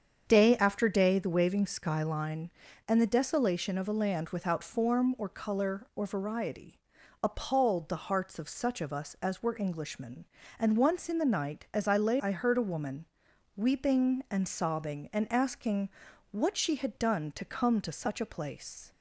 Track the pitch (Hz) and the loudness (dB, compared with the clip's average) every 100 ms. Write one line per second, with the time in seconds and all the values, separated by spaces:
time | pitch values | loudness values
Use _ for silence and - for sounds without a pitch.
0 | _ _ _ 220 220 240 202 - 226 196 | _ _ _ 8 8 6 2 2 2 6
1 | 185 190 180 170 175 202 202 - - 156 | 4 4 2 2 2 2 -2 -2 -2 -2
2 | 156 156 151 156 165 _ - - - 226 | -2 -2 -4 -6 -8 _ -20 -18 2 2
3 | 226 240 269 311 226 175 - 185 190 214 | 4 2 2 2 2 0 -2 -4 -2 -2
4 | 208 170 160 175 185 165 - - 233 240 | 0 -2 -4 -4 -2 -2 -2 -2 2 2
5 | 254 254 202 - - 196 196 196 226 - | 2 0 -6 -8 -4 -2 -2 -4 -8 -8
6 | 208 196 202 226 180 - - _ _ _ | -4 -4 -4 -4 -4 -6 -16 _ _ _
7 | - _ - - - 269 247 180 156 165 | -20 _ -4 -4 -2 2 4 2 -2 -8
8 | - 190 180 - 151 - 240 240 147 143 | -2 -2 -2 -10 -12 -4 -4 -2 -6 -6
9 | 156 - 190 190 233 226 196 160 151 - | -8 -6 -6 -2 -4 -2 -4 -4 -8 -10
10 | 123 139 - _ - - 220 220 277 359 | -12 -14 -18 _ -20 -2 2 4 4 2
11 | - 330 294 180 143 156 - 214 202 208 | -2 0 2 0 -2 -8 -6 -4 2 2
12 | 214 254 196 180 240 247 214 160 143 139 | 2 2 0 0 0 2 0 -2 -4 -8
13 | 165 _ _ _ _ - 233 269 277 262 | -12 _ _ _ _ -2 0 0 2 2
14 | 254 262 - 196 185 - 165 160 151 147 | 2 0 -2 -4 -2 -2 -2 -2 -4 -8
15 | 147 214 214 240 262 - 233 202 202 - | -4 -4 0 0 0 -2 -2 -2 -4 -10
16 | - - _ 202 320 - - 294 254 - | -20 -20 _ -2 0 0 -2 -2 -4 -2
17 | 226 190 151 - - - 240 226 170 - | 0 0 -4 -8 -10 0 2 2 -2 -6
18 | - - 226 - 147 - - - - _ | -6 -4 -8 -6 -8 -8 -14 -16 -20 _